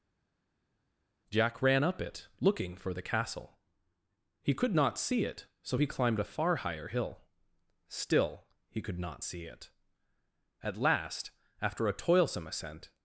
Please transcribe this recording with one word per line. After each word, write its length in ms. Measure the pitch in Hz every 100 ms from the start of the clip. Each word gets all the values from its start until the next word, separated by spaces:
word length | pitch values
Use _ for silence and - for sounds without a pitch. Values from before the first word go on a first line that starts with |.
| _ _ _ _ _ _ _ _ _ _ _ _ _
Jack 320 | 107 113 -
ran 220 | 131 135
up 160 | 156 -
it, 280 | 85 - - _
looking 360 | 196 202 90 90
for 180 | 95
the 80 | 90
castle. 560 | - 113 117 - - _ _ _ _ _ _ _ _ _
He 120 | -
could 220 | 135 240
not 240 | 160 131 -
see 260 | - 240
it, 220 | 92 - - _
so 160 | - -
he 100 | 143
climbed 320 | - 123 107
a 60 |
far 320 | 101 - 165 160
higher 320 | - 80 76
hill; 320 | 123 87 - _ _ _ _ _ _ _
still 560 | - - 156 82 76 _ _ _
he 120 | -
could 180 | - 87
not 260 | 87 -
see 220 | - 87
it. 260 | 82 62 - _ _ _ _ _ _ _ _ _
At 140 | 107 101
last, 540 | 139 135 82 - - _ _ _
after 260 | 104 - 110
a 60 |
toilsome 540 | - - 180 160 - 80
ascent 440 | - 78 80 - _